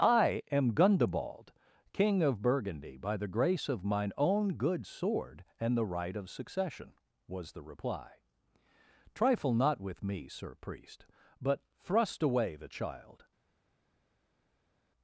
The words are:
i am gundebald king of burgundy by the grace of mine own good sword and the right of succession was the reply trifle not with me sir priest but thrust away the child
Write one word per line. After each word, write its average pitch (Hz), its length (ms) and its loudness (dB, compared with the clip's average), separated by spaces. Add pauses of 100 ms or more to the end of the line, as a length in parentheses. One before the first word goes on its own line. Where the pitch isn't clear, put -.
i 185 460 4
am 135 240 2
gundebald 113 800 2 (400)
king 196 300 2
of 127 180 2
burgundy 95 560 0
by 101 200 -2
the 98 100 -4
grace 139 420 0
of 107 140 -2
mine 104 340 0
own 196 380 2
good 139 320 -2
sword 92 580 -4 (140)
and 117 180 2
the 117 80 2
right 87 300 -2
of 98 120 -6
succession - 680 -6 (340)
was 90 240 -8
the 80 100 -12
reply 76 580 -8 (920)
trifle 220 400 2
not 131 280 2
with 95 200 -6
me 98 280 -4
sir 76 260 -10
priest - 480 -12 (380)
but 135 200 -2 (160)
thrust 202 460 0
away 120 320 2
the 76 140 -14
child - 560 -10 (1800)